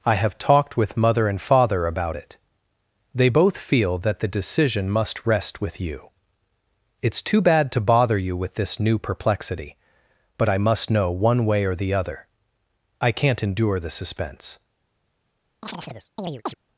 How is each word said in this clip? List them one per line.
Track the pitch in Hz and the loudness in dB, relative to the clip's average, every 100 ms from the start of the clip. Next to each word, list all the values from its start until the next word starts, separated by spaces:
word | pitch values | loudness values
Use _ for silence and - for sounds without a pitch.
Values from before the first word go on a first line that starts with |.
I | 127 | 2
have | 104 107 - | 2 0 -2
talked | - 143 143 - | 4 4 4 -2
with | 107 - | -2 2
Mother | 113 113 107 | 2 4 0
and | 98 | -2
Father | - 131 120 95 | 2 4 4 2
about | 85 85 85 80 | -2 -2 -4 -6
it. | - - _ _ _ _ _ _ _ | -12 -20 _ _ _ _ _ _ _
They | 123 127 | 0 2
both | 117 190 - | 4 2 0
feel | - 131 95 90 | 0 2 2 0
that | 104 101 | -2 -2
the | 104 | -4
decision | 101 - - 143 107 95 | -2 0 2 2 0 0
must | 107 107 - 117 | 0 -2 -2 0
rest | 107 - - | 0 0 -6
with | 98 - | -8 -6
you. | 85 69 - _ _ _ _ _ _ _ _ _ | -8 -8 -14 _ _ _ _ _ _ _ _ _
It's | 120 - | -2 -2
too | - 214 | 2 2
bad | 180 160 139 | 4 2 2
to | 123 | 0
bother | 107 117 123 104 | 2 4 4 0
you | 92 90 | -2 -4
with | 92 | -4
this | - 101 - | -4 -4 0
new | 110 110 | 0 0
perplexity, | - 95 113 104 - 85 73 _ _ _ _ _ _ - | -4 -2 -2 0 -4 -6 -10 _ _ _ _ _ _ -2
but | 107 | 0
I | 98 | 2
must | 104 107 - | 2 0 0
know | 107 90 | 0 0
one | 90 110 123 110 | 0 0 2 2
way | 104 | 0
or | 98 | 0
the | 90 95 95 | -2 -2 -2
other. | 90 71 _ _ _ _ _ _ _ _ | -4 -10 _ _ _ _ _ _ _ _
I | 123 | -2
can't | - 143 120 | 0 0 0
endure | 104 95 110 95 | -2 0 0 0
the | 80 | -4
suspense." | - 92 - 78 64 - - _ _ _ _ _ _ _ _ _ _ 214 175 147 113 - - 185 131 - - _ | -4 -4 -6 -10 -8 -12 -12 _ _ _ _ _ _ _ _ _ _ -14 -12 -12 -14 -16 -10 -10 -8 -10 -12 _